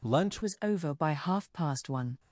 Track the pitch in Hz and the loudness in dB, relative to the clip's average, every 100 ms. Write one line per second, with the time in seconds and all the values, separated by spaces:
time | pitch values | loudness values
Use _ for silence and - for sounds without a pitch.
0 | 113 131 196 - 214 - 208 202 160 143 | 4 2 2 0 -4 -2 0 0 -2 0
1 | 156 147 175 196 - - 156 131 - 131 | 0 2 0 -2 -2 -2 -2 -2 -4 -4
2 | 123 123 _ | -4 -6 _